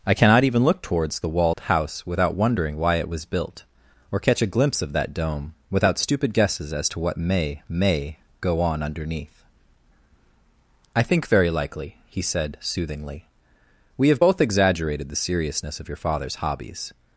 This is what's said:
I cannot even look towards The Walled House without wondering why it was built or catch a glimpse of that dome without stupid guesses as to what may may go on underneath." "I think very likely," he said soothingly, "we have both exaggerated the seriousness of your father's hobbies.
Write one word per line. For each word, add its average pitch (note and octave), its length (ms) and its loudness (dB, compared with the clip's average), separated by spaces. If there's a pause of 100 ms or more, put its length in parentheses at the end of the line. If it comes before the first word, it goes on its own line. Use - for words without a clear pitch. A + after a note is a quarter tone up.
I G2 100 2
cannot A#2 280 6
even A#2+ 200 2
look E3+ 180 2
towards D#2+ 380 -2
The E2 100 -4
Walled E2 320 2
House - 460 -2
without F2 280 0
wondering F2+ 420 0
why E2+ 180 2
it E2 140 -2
was E2 160 -6
built - 400 -6 (460)
or G2+ 80 -2
catch - 220 2
a A2+ 60 2
glimpse B2+ 340 0
of C#2+ 120 -6
that D2+ 200 -2
dome D#2 400 -4 (160)
without F#2+ 300 2
stupid C3+ 340 -2
guesses F2 400 0
as D2+ 160 -4
to - 100 -6
what F2 180 -2
may E2+ 520 0
may E2 480 0 (240)
go F2 180 0
on E2 220 0
underneath." D#2 640 -8 (1500)
"I A#2 80 4
think E3+ 240 0
very F2+ 240 6
likely," D#2 460 -6 (120)
he F#2 140 -4
said D2+ 360 -4
soothingly, D2+ 680 -6 (680)
"we C3+ 140 4
have C#3+ 120 4
both F#3 220 4
exaggerated E2+ 680 2
the C#2+ 160 -6
seriousness D#2 560 -4
of - 80 -12
your D2 80 -6
father's D2 400 -4
hobbies. C2+ 580 -8 (240)